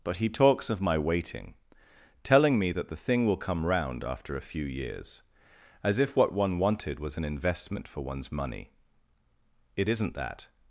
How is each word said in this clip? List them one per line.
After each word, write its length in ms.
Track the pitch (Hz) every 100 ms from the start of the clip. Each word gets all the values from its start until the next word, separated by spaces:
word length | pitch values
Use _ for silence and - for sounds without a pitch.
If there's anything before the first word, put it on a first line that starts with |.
But 140 | 87 87
he 120 | 113
talks 400 | - 139 131 -
of 120 | 101
my 160 | 95 80
waiting, 560 | 76 85 82 57 50 - _ - - - - _
telling 340 | - 135 151 120
me 140 | 92
that 160 | 85 78
the 80 |
thing 300 | 78 - 123
will 120 | 113 95
come 280 | - 85
round 380 | 82 90 69 62
after 320 | 60 65 -
a 60 | 69
few 240 | - 80
years, 560 | 71 65 62 50 50 - _ _ _ - - -
as 160 | 101 104
if 160 | 135
what 180 | - 120
one 260 | 95 98 87
wanted 400 | 98 107 - 67
was 180 | 76 76
an 80 |
investment 640 | 76 73 90 85 - 104 -
for 160 | -
one's 280 | 67 67 64
money. 400 | 71 69 52 50 _ _ _ _ _ _ _ _ _ _
It 120 | - 101
isn't 280 | 113 101
that." 340 | - 60 - - _ _